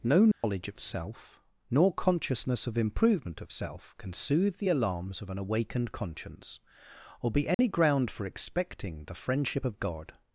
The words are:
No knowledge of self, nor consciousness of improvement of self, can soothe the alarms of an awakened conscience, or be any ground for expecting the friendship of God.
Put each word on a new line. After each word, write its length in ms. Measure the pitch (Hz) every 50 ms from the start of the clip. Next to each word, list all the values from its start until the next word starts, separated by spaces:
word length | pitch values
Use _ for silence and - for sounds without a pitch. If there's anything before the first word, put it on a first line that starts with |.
| -
No 220 | 117 139 180 220
knowledge 420 | 220 202 _ - 107 101 92 -
of 120 | - - -
self, 600 | - - - 90 82 95 113 - - - - _ _ _ _ _ _ _
nor 240 | 117 135 170 196 -
consciousness 720 | - - 190 180 170 - - 131 - - 131 127 - -
of 100 | 123 107
improvement 640 | 117 113 107 - - 220 233 220 170 - 87 78 -
of 140 | 87 -
self, 460 | - - 101 80 73 - - - -
can 160 | - - 95 90
soothe 420 | - - - 135 165 196 202 -
the 140 | - 202
alarms 540 | 185 165 139 117 98 90 87 90 98 98 -
of 80 | 107 90
an 100 | 95 98
awakened 520 | 98 95 110 113 113 - - 123 120 110
conscience, 680 | - - 104 87 76 - - - 78 - - - - - _ _ _ - - - - - - - - -
or 120 | - 120
be 160 | 107 143 143
any 200 | - 180 208 254
ground 440 | 208 - 165 165 151 143 139 127 113
for 120 | - - 101
expecting 840 | 95 - - - - - 180 185 _ - - - 95 82 78 76
the 100 | - 87
friendship 500 | - - - 131 143 143 - - 143 -
of 160 | 123 104 _
God. 360 | - 92 82 78 80 - - _ _ _